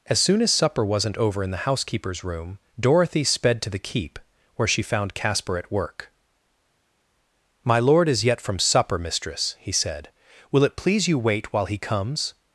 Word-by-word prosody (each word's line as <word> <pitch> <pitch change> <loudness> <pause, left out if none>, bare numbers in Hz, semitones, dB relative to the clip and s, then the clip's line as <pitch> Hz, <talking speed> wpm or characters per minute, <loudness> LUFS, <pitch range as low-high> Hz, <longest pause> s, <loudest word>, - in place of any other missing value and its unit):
As - - +2
soon 195 +5 +5
as 230 -4 +4
supper 155 -7 +3
wasn't 105 0 -1
over 105 -4 -1
in 95 - -5
the 95 - -5
housekeeper's 110 -7 -3
room, 90 +2 -9 0.2
Dorothy 160 +6 +3
sped 120 -2 +2
to - - -4
the 100 -2 -6
keep, - - -7 0.4
where - - -1
she - - +3
found 100 -3 -3
Caspar 100 -3 -2
at 90 - -10
work. - - -6 1.5
'My 115 0 +3
lord 150 +7 +5
is 120 -7 +2
yet 120 -1 +2
from 95 -4 -6
supper, - - +3
mistress,' 85 -2 -3
he - - -10
said. - - -1 0.4
'Will 140 -1 +4
it 140 - +2
please 185 0 +1
you 165 -4 +2
wait 110 -3 -1
while 100 -3 0
he 105 +1 -5
comes?' 110 +9 -3
110 Hz, 180 wpm, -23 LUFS, 100-140 Hz, 1.5 s, soon